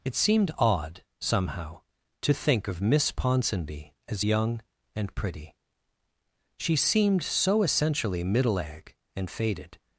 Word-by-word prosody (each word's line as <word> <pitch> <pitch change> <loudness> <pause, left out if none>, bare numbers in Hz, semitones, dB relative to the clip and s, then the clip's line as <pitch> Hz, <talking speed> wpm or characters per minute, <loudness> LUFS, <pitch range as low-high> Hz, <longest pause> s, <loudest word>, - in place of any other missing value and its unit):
It 130 -2 -5
seemed 210 -5 +4
odd, 90 -7 +1 0.2
somehow, 85 -3 -2 0.4
to 145 - +3
think 125 -9 0
of 90 -2 -5
Miss 145 +9 +3
Ponsonby 95 - -2
as 105 -1 -2
young 110 +2 0 0.3
and 105 -2 -4
pretty. 85 -8 -7 1.0
She 165 -2 0
seemed 200 +2 +4
so 205 +3 +3
essentially 145 - +1
middle 105 +1 +1
ag 80 -3 -8 0.2
and 95 -2 -5
faded. 110 0 -5
110 Hz, 125 wpm, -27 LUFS, 90-140 Hz, 1.0 s, seemed